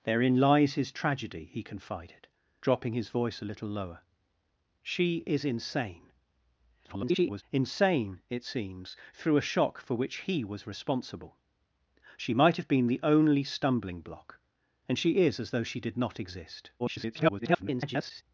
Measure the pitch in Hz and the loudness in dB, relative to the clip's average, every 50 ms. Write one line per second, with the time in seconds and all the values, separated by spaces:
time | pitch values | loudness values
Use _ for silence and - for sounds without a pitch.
0 | _ 117 113 117 123 127 127 127 135 139 143 147 147 139 - - 131 - - - | _ 2 2 4 4 4 6 6 8 8 8 8 6 4 4 -2 -4 -4 -4 -2
1 | - 151 139 - 113 - - 82 80 78 - 117 101 - 110 95 - - 104 85 | -2 -2 -2 -2 -6 -10 -10 -12 -12 -8 -8 -10 -8 -8 -12 -12 -8 -8 -10 -10
2 | 82 - - _ - _ _ _ _ _ _ _ - 135 127 - - 120 113 123 | -10 -14 -20 _ -20 _ _ _ _ _ _ _ 2 2 2 2 0 -4 -2 -2
3 | 107 - - 123 120 117 - - 110 101 107 - 113 104 104 104 95 87 85 - | -4 -2 -2 0 0 0 -2 -6 -10 -10 -8 -8 -8 -6 -4 -6 -6 -6 -10 -14
4 | _ _ _ _ _ _ _ _ _ _ _ _ _ _ _ _ _ - - - | _ _ _ _ _ _ _ _ _ _ _ _ _ _ _ _ _ -8 -2 0
5 | 180 175 170 165 - - 156 143 147 143 120 117 - - - 147 120 98 85 82 | 0 0 0 -2 -2 -2 -2 0 0 -2 -2 -2 -6 -4 -4 -4 -4 -4 -8 -14
6 | - - _ _ _ _ _ _ _ _ _ _ _ _ _ _ _ - - 95 | -20 -20 _ _ _ _ _ _ _ _ _ _ _ _ _ _ _ -12 -8 -6
7 | 117 123 180 190 175 - 104 101 - _ - 139 131 - - - 202 190 180 139 | -2 0 2 2 2 0 -2 -8 -8 _ 0 0 0 0 2 2 2 4 4 2
8 | 110 98 95 - _ _ 123 123 - - - 135 104 95 92 92 92 - - - | 0 -2 -8 -14 _ _ -8 -8 -8 -6 -6 -4 -6 -6 -8 -12 -14 -16 -16 -20
9 | - - _ - - 165 151 147 - - - 185 151 - - - - - 127 110 | -20 -20 _ -4 0 4 4 4 2 2 2 2 2 2 0 -8 -6 -4 -2 -2
10 | 131 - - - - - 190 156 113 95 104 101 - 107 98 - - - 135 127 | -2 -4 -6 -8 -4 -2 -2 -2 -2 -4 -6 -8 -8 -10 -10 -8 -4 -2 -2 -2
11 | - - - 87 87 82 _ _ _ _ _ _ _ _ _ _ _ _ _ _ | -4 -8 -12 -12 -14 -16 _ _ _ _ _ _ _ _ _ _ _ _ _ _
12 | _ - - - - - 139 - 147 170 170 - - _ 147 131 123 117 127 135 | _ -20 -16 -10 -6 -2 4 6 6 6 4 2 -2 _ 2 2 4 2 0 0
13 | - 151 151 156 156 151 143 143 139 - - - - 135 127 117 101 92 87 87 | 2 4 6 6 6 6 4 2 0 -4 -6 -2 0 0 0 0 -2 -4 -10 -10
14 | 82 85 78 - - - - _ _ _ _ _ _ _ _ _ _ - 127 - | -12 -14 -16 -16 -16 -20 -20 _ _ _ _ _ _ _ _ _ _ -4 -4 0
15 | - 170 - 202 180 143 110 - 113 98 - 120 113 - - 123 107 120 107 117 | 0 2 4 4 4 4 2 0 -6 -4 -2 -4 -4 -4 -6 -6 -6 -4 -2 -2
16 | 123 107 - - 104 87 90 92 82 - - - - - _ _ 120 120 - - | -2 -2 -2 -8 -10 -8 -10 -12 -14 -14 -18 -20 -20 -20 _ _ -4 -4 -4 -6
17 | - 113 - - - - 101 101 113 113 135 - 92 - 135 123 143 147 123 113 | -8 -8 -4 2 2 2 2 0 0 0 0 0 0 -4 -2 -2 -4 -2 -2 -4
18 | - - - - _ _ | -4 -4 -16 -18 _ _